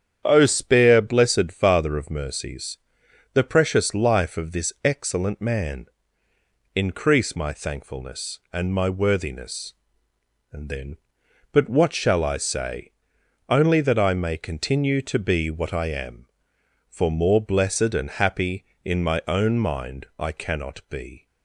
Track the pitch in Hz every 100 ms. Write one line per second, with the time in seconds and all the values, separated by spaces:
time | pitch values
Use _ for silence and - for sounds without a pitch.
0 | _ _ - 151 139 - - 123 120 117
1 | 107 120 117 - 85 - 101 87 78 76
2 | - 76 67 - 64 65 - - _ _
3 | _ _ _ 135 127 160 151 117 - 101
4 | 117 107 85 - 82 85 80 - 139 143
5 | - 92 95 - 113 113 78 67 58 _
6 | _ _ _ _ _ _ _ 95 98 -
7 | 151 143 - - 76 71 - 71 - 65
8 | 64 - - - _ 87 90 95 95 95
9 | 101 98 80 64 62 - - _ _ _
10 | _ _ _ _ _ 76 73 69 67 80
11 | _ _ _ _ _ 143 135 131 170 -
12 | 123 90 73 71 - 69 64 62 - _
13 | _ _ _ _ - 127 160 160 135 110
14 | 98 92 85 80 - 80 - 139 139 139
15 | - 127 95 87 80 80 82 85 82 71
16 | 64 60 _ _ _ _ _ _ _ -
17 | 85 80 85 107 107 98 95 - 113 92
18 | 69 - 98 - 92 92 _ _ 92 87
19 | 85 80 - 90 110 117 98 69 64 67
20 | - - 80 - - 78 67 - _ 71
21 | 62 65 _ _